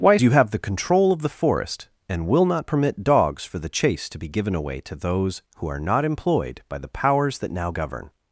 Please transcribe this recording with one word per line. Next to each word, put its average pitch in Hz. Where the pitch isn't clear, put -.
"Why 202
you 120
have 127
the -
control 185
of 160
the 151
forest, -
and 82
will 156
not 175
permit 143
dogs 95
for -
the 78
chase -
to -
be 80
given 101
away 71
to -
those 92
who 82
are 71
not 107
employed 147
by -
the 67
powers 139
that -
now 87
govern." 73